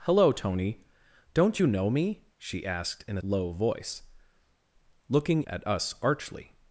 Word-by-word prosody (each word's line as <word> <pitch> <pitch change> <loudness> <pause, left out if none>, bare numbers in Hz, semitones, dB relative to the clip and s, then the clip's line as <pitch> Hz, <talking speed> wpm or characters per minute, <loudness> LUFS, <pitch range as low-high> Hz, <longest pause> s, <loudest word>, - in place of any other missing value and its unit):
"Hello, 180 +1 +7
Tony. 100 -2 -3 0.5
Don't 195 +5 +5
you 180 - +5
know 100 -3 +2
me?" 175 - 0
she - - -8
asked 90 -2 -4
in 100 - -4
a 90 - -4
low 95 -2 -1
voice, 110 +7 -3 1.1
looking 150 +3 +3
at - - -9
us - - 0
archly. - - -2
110 Hz, 145 wpm, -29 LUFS, -, 1.1 s, Hello